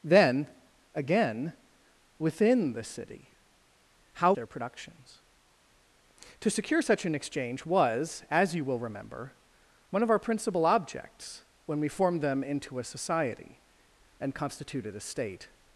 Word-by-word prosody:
Then, 150 -5 +7 0.5
again, - - +1 0.6
within 215 - +3
the 115 0 -8
city, - - -13 0.8
how 175 +2 +5
their - - -7
productions? - - -12 1.2
To 220 - +3
secure 305 - +2
such 220 -8 +2
an 160 -4 0
exchange 130 -1 -5
was, 160 -3 +2
as 175 +3 +4
you 160 - -2
will 130 -3 -2
remember, 110 -3 -11 0.5
one 195 +4 +2
of 240 - +1
our 220 -2 +6
principal 220 -6 0
objects 230 +7 -1 0.2
when 155 -2 -3
we 150 - +1
formed 175 +2 +1
them 135 -2 0
into 140 -2 -5
a - - -5
society - - -4 0.6
and 135 -1 -5
constituted 135 -6 -7
a - - -10
State. - - -7
160 Hz, 130 wpm, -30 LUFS, 135-200 Hz, 1.2 s, Then